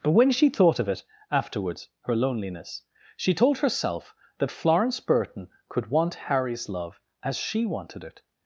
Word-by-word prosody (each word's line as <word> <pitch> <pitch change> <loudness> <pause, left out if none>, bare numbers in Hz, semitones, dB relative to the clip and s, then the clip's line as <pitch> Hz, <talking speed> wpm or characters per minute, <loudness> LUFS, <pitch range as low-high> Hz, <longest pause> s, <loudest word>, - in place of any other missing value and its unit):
But 150 - +3
when 245 +9 +7
she 280 +4 +5
thought 180 - +5
of 110 -4 0
it 95 - -2 0.3
afterwards 90 -4 -2
her 120 - -1
loneliness, 110 -8 -3 0.3
she 185 - +1
told 255 - +4
herself 210 - -1 0.2
that - - 0
Florence 185 +10 +2
Burton - - 0 0.2
could 120 -2 -4
want 165 +4 +2
Harry's 130 -4 -2
love 90 -4 -7 0.2
as 135 +1 -2
she 225 +1 -1
wanted - - -6
it. - - -15
135 Hz, 165 wpm, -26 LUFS, -, 0.3 s, when